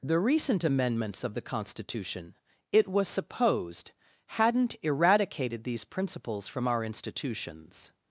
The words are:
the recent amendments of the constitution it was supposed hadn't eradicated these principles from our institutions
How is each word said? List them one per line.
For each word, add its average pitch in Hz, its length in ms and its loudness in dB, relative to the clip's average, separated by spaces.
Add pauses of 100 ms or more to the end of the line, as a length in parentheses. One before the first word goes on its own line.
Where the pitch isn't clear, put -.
the 156 140 2
recent 240 460 2
amendments 123 600 0
of 107 120 -4
the 120 80 -4
constitution 98 880 -6 (380)
it 214 160 6
was 196 200 0
supposed 123 840 -2 (340)
hadn't 233 560 2
eradicated 151 840 2
these 120 220 -4
principles 104 640 -4
from 123 200 -2
our 120 160 2
institutions 107 1080 -8 (180)